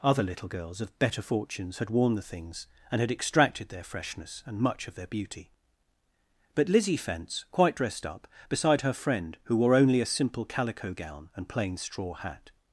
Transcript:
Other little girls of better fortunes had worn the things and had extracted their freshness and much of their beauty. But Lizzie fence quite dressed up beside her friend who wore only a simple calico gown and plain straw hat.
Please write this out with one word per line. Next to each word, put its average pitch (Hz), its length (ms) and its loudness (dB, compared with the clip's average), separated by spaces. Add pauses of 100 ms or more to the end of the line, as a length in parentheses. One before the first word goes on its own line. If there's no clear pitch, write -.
Other 135 200 4
little 90 240 -6
girls 90 340 -8
of - 160 -8
better 117 240 2
fortunes 104 560 -4
had 107 120 -4
worn 120 260 4
the 98 60 -4
things 85 460 -12 (240)
and 123 80 0
had 117 120 0
extracted - 580 2
their 90 140 -12
freshness - 640 -10
and 104 140 -8
much 120 280 0
of - 80 -16
their 110 120 -12
beauty. 101 440 -10 (1040)
But 151 140 2
Lizzie 196 280 4
fence - 540 -6
quite 175 240 4
dressed - 300 -4
up 80 220 -10 (220)
beside 147 320 4
her 135 120 0
friend 90 520 -2
who 117 120 2
wore 120 180 8
only 131 260 8
a 110 60 0
simple 120 380 -2
calico 113 480 -4
gown 78 420 -12
and 90 140 -8
plain 95 280 -2
straw 90 380 -8
hat. - 360 -12 (220)